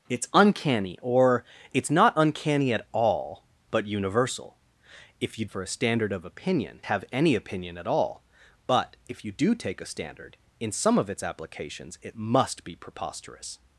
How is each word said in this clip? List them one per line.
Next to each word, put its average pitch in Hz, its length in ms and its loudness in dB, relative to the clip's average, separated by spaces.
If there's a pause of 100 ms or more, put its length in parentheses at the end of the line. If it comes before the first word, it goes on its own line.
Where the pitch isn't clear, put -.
It's - 240 -2
uncanny 139 680 4
or 123 440 4 (280)
it's 131 160 0
not 185 260 4
uncanny 147 580 2
at 104 180 -4
all, 85 540 0 (240)
but 110 180 0
universal 101 720 -2 (640)
if - 160 -6
you 110 80 -4
for 98 160 -8
a 90 60 -8
standard 113 440 0
of 90 140 -6
opinion, 127 600 -4
have 104 280 0
any 139 240 4
opinion 90 420 -6
at 85 80 -12
all: 113 380 -2 (420)
but, 120 300 0 (120)
if - 160 -14
you 104 80 -8
do 196 220 2
take 98 260 -4
a 82 60 -10
standard, - 500 -12 (240)
in 110 120 -4
some 220 260 2
of 107 100 2
its 98 140 -6
applications 80 800 -10
it - 140 -12
must 113 480 0
be 87 100 -10
preposterous. - 840 -12 (180)